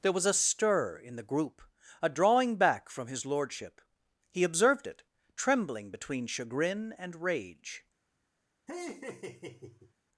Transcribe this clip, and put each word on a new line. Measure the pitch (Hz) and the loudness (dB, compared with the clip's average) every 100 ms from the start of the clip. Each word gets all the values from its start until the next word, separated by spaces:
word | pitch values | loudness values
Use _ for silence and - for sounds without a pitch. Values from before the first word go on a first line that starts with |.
There | 196 | 2
was | 185 | 2
a | 190 | 2
stir | 190 - - 220 190 107 82 | 4 2 2 2 4 0 -6
in | 120 | -12
the | 117 107 | -12 -2
group, | 143 151 _ - _ - - | 0 0 _ -20 _ -20 -2
a | 165 | -2
drawing | 139 196 247 247 | 4 6 6 4
back | 208 180 104 - | 4 4 4 -6
from | - 120 | -10 -8
his | 131 | -8
lordship. | 135 143 139 - 92 _ _ _ _ _ _ | -2 -2 -2 -6 -14 _ _ _ _ _ _
He | 180 | 0
observed | 180 165 233 277 - | 0 4 4 4 -4
it, | - _ _ _ | -14 _ _ _
trembling | - - 269 170 110 101 | -4 2 2 0 -6 -8
between | 110 - 131 120 | -12 -6 -4 -4
chagrin | - 117 131 170 202 220 214 | -6 -4 0 0 -2 -8 -10
and | 180 | -12
rage. | 165 180 156 92 80 - - _ _ _ _ _ _ _ _ - 349 349 - 262 - 170 - 147 120 117 - - _ _ | -6 -2 -2 -4 -14 -16 -16 _ _ _ _ _ _ _ _ -14 -10 -10 -10 -14 -12 -14 -12 -16 -16 -20 -20 -20 _ _